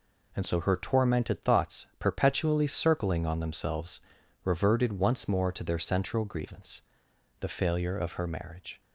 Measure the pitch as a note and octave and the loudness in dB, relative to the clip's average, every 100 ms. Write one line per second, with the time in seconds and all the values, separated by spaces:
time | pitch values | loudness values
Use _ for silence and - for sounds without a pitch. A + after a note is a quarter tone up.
0 | _ _ _ - F#2 F2 G2 F2+ - C3 | _ _ _ -6 -2 0 2 0 2 2
1 | B2+ B2 A#2+ G2 - A2 E2+ - - _ | 4 2 0 -2 2 2 2 -6 -10 _
2 | G2+ - C#3 - D#3 D3+ D3 - D#3+ D#3 | -2 4 2 2 0 0 0 2 2 2
3 | G2 E2+ E2 D#2+ D#2+ D#2+ E2 D#2+ D#2+ - | 2 2 0 0 -2 -2 -2 -2 -6 -12
4 | _ _ _ _ F#2+ E2+ G2+ A#2 B2 G2 | _ _ _ _ -2 2 4 4 0 2
5 | G2 B2+ - F#2+ F#2 - E2+ E2+ - F#2 | 0 0 0 0 0 -2 -4 -2 0 0
6 | F#2 A2+ G#2+ - - - - - _ _ | 0 -4 -4 -6 -8 -12 -12 -12 _ _
7 | _ _ _ _ F#2+ - F2 F2 F2 F#2+ | _ _ _ _ -8 0 0 2 -2 -2
8 | F2 - F2 E2 E2 E2+ - - _ | -4 -4 -4 -4 -8 -12 -14 -18 _